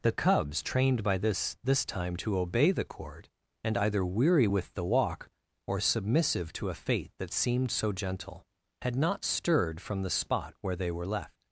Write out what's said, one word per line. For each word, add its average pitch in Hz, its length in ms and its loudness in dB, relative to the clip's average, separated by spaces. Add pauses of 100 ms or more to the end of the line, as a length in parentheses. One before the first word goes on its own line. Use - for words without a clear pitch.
The 117 80 4
cubs, 95 520 0
trained 131 400 2
by 98 160 2
this 101 440 0
this 135 220 2
time 90 320 -2
to 101 200 0
obey 113 340 2
the 143 140 -2
cord, - 440 -14 (340)
and 110 140 0
either 101 260 2
weary 120 440 4
with 98 280 0
the 90 100 -4
walk, 95 460 0 (360)
or 101 160 -2
submissive 107 720 0
to 98 160 -4
a - 40 -4
fate - 460 -4
that 92 140 -6
seemed 123 400 0
so 107 200 -2
gentle, 92 540 -6 (360)
had 123 120 -2
not 156 300 0
stirred 90 560 0
from 98 240 -2
the 92 60 -2
spot 82 500 -2
where 92 160 -2
they 87 160 0
were 85 140 -4
left. 98 460 -6